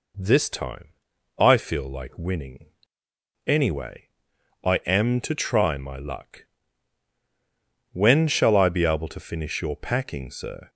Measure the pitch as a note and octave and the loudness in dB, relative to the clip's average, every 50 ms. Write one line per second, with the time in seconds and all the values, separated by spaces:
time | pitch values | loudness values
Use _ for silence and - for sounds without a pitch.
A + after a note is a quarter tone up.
0 | _ _ _ G2 F#2 F#2+ A#2+ D3+ - - - - - B1+ A1 G1+ - _ _ _ | _ _ _ -6 2 4 4 4 2 -2 -6 -6 -8 -8 -8 -12 -16 _ _ _
1 | _ _ _ _ _ _ _ - G2 A#2+ C3 A2 - - E2+ D2 C2+ C2+ C2+ C2 | _ _ _ _ _ _ _ 4 6 6 6 6 2 -4 -4 -4 -4 -6 -8 -10
2 | C2 B1+ - - E2 F2+ - D2+ C#2 C2 C2 - - _ _ _ _ _ _ _ | -10 -10 -10 -8 -6 -4 -4 -4 -6 -10 -14 -18 -20 _ _ _ _ _ _ _
3 | _ _ _ _ _ _ _ _ _ - D3 D#3 C#3+ G2+ D#2 C#2 B1+ A1 G1+ - | _ _ _ _ _ _ _ _ _ 0 0 2 2 0 -2 -4 -6 -10 -12 -16
4 | _ _ _ _ _ _ _ _ _ _ _ _ - F#2 F#2 - - - F#2 G2 | _ _ _ _ _ _ _ _ _ _ _ _ 0 2 2 2 2 0 0 2
5 | A2 A#2+ A#2+ B2 - - - - - - - G#2+ G2+ E2 D2 C2+ C2+ C2+ C2+ C2+ | 2 2 0 -2 -2 -4 -6 -6 -4 0 2 2 2 2 0 -4 -6 -8 -10 -8
6 | C#2 C#2+ C2 G1+ - _ - - _ _ _ _ _ _ _ _ _ _ _ _ | -8 -8 -8 -8 -12 _ -20 -20 _ _ _ _ _ _ _ _ _ _ _ _
7 | _ _ _ _ _ _ _ _ _ _ _ _ _ _ _ _ _ _ _ F2+ | _ _ _ _ _ _ _ _ _ _ _ _ _ _ _ _ _ _ _ 2
8 | G2 A2+ C#3 D#3 D#3+ D3+ - - - A#2 G#2+ G2+ F#2+ F2+ F2 F2+ E2+ D#2+ D#2+ D#2 | 4 4 6 4 4 0 2 2 4 4 6 6 4 4 4 2 2 2 2 0
9 | E2 D#2 - - - - F2 E2 D#2 D2+ - - - D#2 D2 _ - - B2 C3 | -2 -8 -10 -12 -10 -8 -6 -6 -6 -6 -6 -6 -4 -6 -6 _ -4 -4 -2 -4
10 | C3+ - - C#2 C2 B1 - - - A1 G1+ G1+ - - _ | -2 -4 -8 -8 -8 -10 -12 -10 -10 -10 -10 -12 -16 -20 _